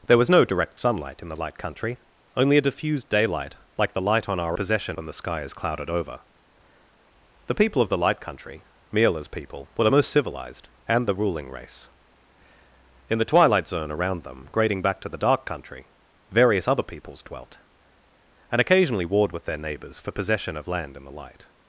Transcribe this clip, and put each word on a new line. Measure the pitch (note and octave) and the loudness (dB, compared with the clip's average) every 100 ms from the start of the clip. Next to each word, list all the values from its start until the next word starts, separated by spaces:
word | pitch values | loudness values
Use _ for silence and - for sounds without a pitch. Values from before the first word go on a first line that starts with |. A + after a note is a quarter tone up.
| - | 6
There | A#2+ | 4
was | A#2+ | 8
no | F3+ | 6
direct | B2+ F2+ E2 - | 6 2 -2 -2
sunlight | B2 G#2 C#2 C2+ | -2 -2 -6 -12
in | E2+ | -12
the | |
Light | D#2 D#2 - | -8 -8 -8
Country | E2 - A2+ B2 _ _ _ - | -10 -6 -8 -8 _ _ _ 0
only | C3+ | 4
a | D3 | 4
diffused | C#3 - D3+ D3 - | 4 -4 -4 -4 0
daylight | G#2 A2 D#2+ C#2 - _ - | 2 2 0 -6 -14 _ -2
like | G#2 | 0
the | G2 | 0
light | F#2+ A2 G#2+ | 2 0 0
on | F2+ | -2
our | E2+ | -2
possession | F2 F#2+ G#2+ - | -2 0 -2 -2
when | E2+ D#2+ | -8 -10
the | |
sky | - - E2 | -8 -6 -6
is | C#2+ | -8
clouded | - E2 D2+ D2 | -6 -6 -6 -2
over. | F2 C#2+ B1 _ _ _ _ _ _ _ _ _ _ _ _ - | -2 -4 -12 _ _ _ _ _ _ _ _ _ _ _ _ -6
The | |
people | C3 G#3+ C#3+ | 0 2 2
of | G#2+ | 0
the | F#2 | 2
Light | F2+ G#2+ | 2 0
Country, | - C#2 - C#2+ _ _ _ | -6 -12 -16 -18 _ _ _
Miela's | G#2 A2+ D#2+ D2+ | 2 2 2 -6
people, | - C#2+ C#2+ C2+ | -12 -10 -14 -10
were | - | 2
the | A#2 | 4
most | C#3 C#3 | 4 4
civilized | D3+ A2+ C2 B1+ - - _ | 2 0 -8 -12 -16 -20 _
and | - A#2 A2+ | -2 0 0
the | |
ruling | F#2+ G#2 D#2+ C2+ | 0 0 -2 -8
race. | B1+ B1 - - _ _ _ _ _ _ _ _ _ _ _ _ | -14 -14 -16 -18 _ _ _ _ _ _ _ _ _ _ _ _
In | A2+ | -2
the | |
twilight | A2+ D#3+ D3+ G2+ E2 | 4 6 6 4 0
zone | F2 D#2 | -4 -4
around | D#2 F#2 F2+ | -2 -2 -2
them, | C#2+ C2 C2+ | -8 -16 -4
grading | A2 A2 F#2+ | 0 0 2
back | F#2+ F#2+ | 0 -2
to | - | -8
the | D2+ | -2
Dark | G#2+ C3 | 0 0
Country, | - D2+ - C2+ - _ _ _ _ | -2 -10 -12 -18 -20 _ _ _ _
various | A2+ B2 G2 B2 | 4 4 4 2
other | C3+ | 0
peoples | F#2+ D#2+ - C#2 | -2 -10 -14 -16
dwelt, | - C2 - - _ _ _ _ _ _ _ _ _ | -14 -14 -14 -20 _ _ _ _ _ _ _ _ _
and | A#2+ | -2
occasionally | - F#3 E3 G#2+ | 4 4 4 0
warred | E2+ G2+ G2+ | 2 2 2
with | E2 | 0
their | - D2+ | -6 -6
neighbors | D#2 D2 D#2 - | -6 -8 -10 -10
for | - | -8
possession | G2+ F#2 G#2+ - D#2 | -6 -2 -2 -2 -8
of | D#2 | -6
land | F2+ D2+ C#2 | -6 -6 -12
in | |
the | C#2 | -14
light. | C#2+ C2 - - _ | -14 -16 -20 -20 _